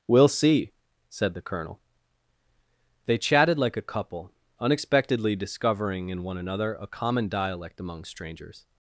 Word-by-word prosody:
"We'll 125 +5 +9
see," 150 +2 +3 0.4
said - - -2
the - - -10
colonel. - - -8 1.3
They 115 - +2
chatted 150 +6 +5
like 125 -5 0
a - - -3
couple - - -8 0.3
unexpectedly 135 -7 +1
discovering 100 -2 -3
in 90 -1 -7
one 95 0 -7
another 95 +5 -4
a 100 - -11
common 120 +1 -2
dialect 95 -3 -5
among 85 -3 -11
strangers. 80 0 -14
105 Hz, 135 wpm, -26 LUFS, 95-125 Hz, 1.3 s, We'll